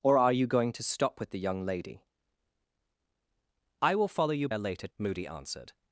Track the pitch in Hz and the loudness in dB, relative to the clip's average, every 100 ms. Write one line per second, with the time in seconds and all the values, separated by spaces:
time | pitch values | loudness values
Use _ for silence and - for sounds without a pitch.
0 | 135 135 123 127 123 127 120 - - - | 6 6 6 4 4 2 2 -2 -8 -2
1 | 135 - 113 98 95 95 95 90 80 - | -2 -2 -8 -4 -2 -2 -2 -4 -6 -14
2 | _ _ _ _ _ _ _ _ _ _ | _ _ _ _ _ _ _ _ _ _
3 | _ _ _ _ _ _ _ _ 147 202 | _ _ _ _ _ _ _ _ 0 2
4 | 202 - 156 147 143 107 101 90 - - | 0 0 0 0 -2 -2 -2 -4 -8 -4
5 | 104 90 78 78 69 - 64 _ _ | -4 -4 -8 -10 -12 -12 -14 _ _